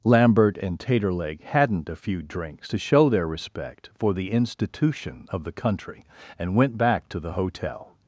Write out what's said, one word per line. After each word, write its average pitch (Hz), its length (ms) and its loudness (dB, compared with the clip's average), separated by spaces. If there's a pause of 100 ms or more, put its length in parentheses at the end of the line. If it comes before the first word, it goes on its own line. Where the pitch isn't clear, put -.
Lambert 113 540 6
and 87 220 -6
Taterleg 90 600 -2
hadn't 113 460 0
a 82 80 -8
few 90 280 -6
drinks 78 460 -12
to 104 100 -4
show 147 300 4
their 92 180 2
respect 78 600 -10 (100)
for 107 140 0
the 95 180 -4
institution 120 1000 -2
of 85 120 -6
the - 80 -6
country, - 540 -6 (340)
and 90 160 -4
went 120 220 2
back 113 320 0
to 90 100 -6
the 80 140 -6
hotel. 90 640 -6 (100)